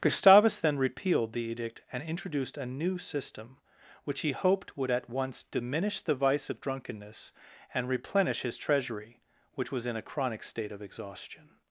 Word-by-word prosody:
Gustavus 205 +3 +9
then 150 -3 +2
repealed 130 - +1
the 120 - -2
edict 115 0 -6
and 125 - -4
introduced 150 -3 -4
a 140 - -4
new 155 +9 -2
system, 130 -7 -3 0.5
which 140 - -1
he 150 - +1
hoped 190 +7 +1
would 135 -2 -2
at 125 0 0
once 130 +1 -2
diminish 155 - -1
the 150 - +1
vice 135 +1 +2
of - - -5
drunkenness 110 -6 -6 0.4
and 125 -1 -1
replenish 175 +9 +1
his 120 -2 -1
treasury, 120 -5 -1 0.3
which 130 -3 -4
was 125 -3 -2
in 120 -1 -2
a 110 - -3
chronic 130 -5 -3
state 110 -2 -3
of 100 0 -10
exhaustion. 100 -1 -8
130 Hz, 170 wpm, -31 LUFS, 120-150 Hz, 0.5 s, Gustavus